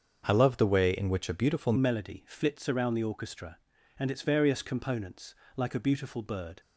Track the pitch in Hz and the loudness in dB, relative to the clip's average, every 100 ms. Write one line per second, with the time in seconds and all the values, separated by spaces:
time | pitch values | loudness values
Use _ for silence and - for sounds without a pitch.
0 | _ _ - 104 135 120 107 98 92 95 | _ _ 2 6 6 4 4 6 4 2
1 | 98 92 - 87 127 160 - 117 131 113 | 0 -2 -2 0 0 0 0 2 2 0
2 | 98 90 _ - 151 - - 127 123 113 | -6 -16 _ -4 -4 -2 -4 0 0 0
3 | 110 104 110 - 85 80 _ _ _ - | -2 -6 -10 -12 -16 -16 _ _ _ -6
4 | 135 131 - 151 147 127 - 123 135 120 | -6 -4 0 4 4 2 -4 -6 -4 -6
5 | 92 - - _ - - 123 127 135 139 | -6 -12 -20 _ -14 -6 -4 -2 -2 -2
6 | 135 123 101 98 85 85 _ | -4 -10 -6 -8 -8 -14 _